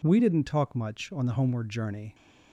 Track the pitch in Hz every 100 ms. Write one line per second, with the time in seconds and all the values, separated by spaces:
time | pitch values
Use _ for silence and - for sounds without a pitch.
0 | 151 208 233 165 143 151 139 123 110 107
1 | - 156 123 117 131 123 113 110 110 104
2 | 107 _ _ _ _